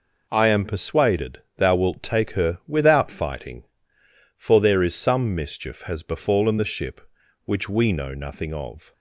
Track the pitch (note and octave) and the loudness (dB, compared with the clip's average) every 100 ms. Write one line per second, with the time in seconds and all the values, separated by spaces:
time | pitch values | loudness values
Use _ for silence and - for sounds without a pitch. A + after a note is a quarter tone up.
0 | _ _ _ A2 A2 G#2 F#2+ G2+ - D#3 | _ _ _ 2 4 4 0 -6 0 2
1 | C3 F2 B1+ - _ - F#2+ F#2 F#2 - | 2 2 -4 -12 _ 0 2 4 2 -2
2 | - A2+ A2 G2 E2 F2 - D3+ D3+ D3 | -4 -2 -2 0 -2 -2 -4 2 4 2
3 | - - D2+ C2+ C2+ B1 _ _ _ _ | 0 -6 -6 -6 -12 -16 _ _ _ _
4 | _ _ _ _ - A2 G#2 F#2+ F2 - | _ _ _ _ 4 4 6 2 2 0
5 | - B2+ A#2+ F2 D2 - C2+ - - E2 | 0 0 0 -2 -4 -8 -12 -12 -8 -8
6 | - - - G2+ A2 A2 G#2 - C2 - | -6 -6 0 2 2 0 -4 -4 -8 -10
7 | - _ _ _ - G2+ - G#2 A#2 E2 | -20 _ _ _ -6 -4 -2 0 2 0
8 | C2+ C#2 C#2 - D#2 D#2 B1+ C2 - _ | -4 -8 -10 -8 -8 -6 -8 -12 -20 _